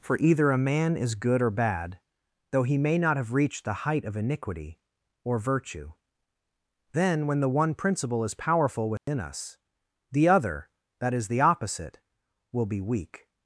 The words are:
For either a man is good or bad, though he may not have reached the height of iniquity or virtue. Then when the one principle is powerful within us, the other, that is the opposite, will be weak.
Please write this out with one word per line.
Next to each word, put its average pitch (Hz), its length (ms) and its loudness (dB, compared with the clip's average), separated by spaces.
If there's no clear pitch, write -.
For - 160 0
either 151 340 4
a 131 60 2
man 151 400 0
is 117 180 -2
good 123 260 2
or 120 100 2
bad, 95 480 -2
though 135 120 2
he 139 140 2
may 151 200 2
not 160 200 2
have 117 160 -4
reached 143 300 2
the 104 220 -4
height 151 180 0
of 107 140 -6
iniquity 98 640 -6
or 120 160 -2
virtue. 104 540 -6
Then 160 340 2
when 143 120 0
the 139 80 2
one 147 280 2
principle 123 480 -2
is 110 100 -4
powerful 143 560 0
within 123 300 -4
us, - 380 -10
the 147 160 4
other, 110 420 2
that 123 140 0
is 117 140 -2
the 117 120 0
opposite, 131 600 0
will 120 140 0
be 101 160 -4
weak. 98 460 -6